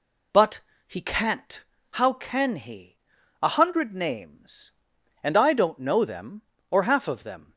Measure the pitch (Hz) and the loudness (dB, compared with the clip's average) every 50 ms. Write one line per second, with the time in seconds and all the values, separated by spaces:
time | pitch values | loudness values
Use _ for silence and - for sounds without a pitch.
0 | _ _ _ _ _ _ - 196 214 214 - - _ _ _ _ _ _ - 185 | _ _ _ _ _ _ 4 4 4 4 0 -18 _ _ _ _ _ _ -12 -10
1 | 180 - - - 214 226 190 - _ _ - - _ _ _ _ _ _ - - | -8 -4 -4 -2 -2 -2 -2 -4 _ _ -14 -14 _ _ _ _ _ _ -2 2
2 | 247 262 254 254 - - - 262 277 262 220 143 104 120 113 95 90 90 _ _ | 2 2 2 0 -10 -6 -2 -2 0 0 -2 -6 -8 -12 -16 -16 -18 _ _ _
3 | _ _ _ _ _ _ _ _ - 151 - 285 330 359 349 330 294 220 190 185 | _ _ _ _ _ _ _ _ -2 0 4 4 4 4 4 -4 -4 -4 -4 -4
4 | 180 156 123 107 90 76 73 - _ - - - - - _ _ _ _ _ _ | -2 -2 -4 -6 -10 -16 -20 -20 _ -12 -10 -10 -10 -14 _ _ _ _ _ _
5 | _ _ _ _ - 143 156 202 247 302 311 240 190 170 151 - 127 131 165 220 | _ _ _ _ -4 2 2 4 4 4 4 2 0 0 -2 -6 -4 0 0 0
6 | 220 113 95 87 95 120 196 214 _ _ _ _ _ _ - 196 180 214 277 269 | 0 -2 -4 -10 -12 -14 -16 -16 _ _ _ _ _ _ 0 0 2 2 0 0
7 | - 170 135 110 - 110 95 80 76 76 _ | 0 -4 -6 -6 -8 -14 -14 -14 -18 -20 _